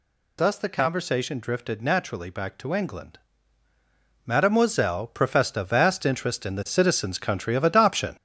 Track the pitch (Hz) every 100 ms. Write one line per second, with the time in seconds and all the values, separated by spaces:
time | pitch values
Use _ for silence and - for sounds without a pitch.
0 | _ _ _ - 175 208 202 - 139 175
1 | - 127 127 135 117 120 - 104 127 180
2 | - 98 87 98 95 - 131 190 190 90
3 | 76 - _ _ _ _ _ _ _ _
4 | _ _ - 120 190 220 233 - 101 87
5 | 113 - 143 143 127 - 95 117 175 -
6 | 139 131 123 - 98 98 98 - 180 -
7 | 98 90 - 95 - 123 165 220 214 -
8 | 101 -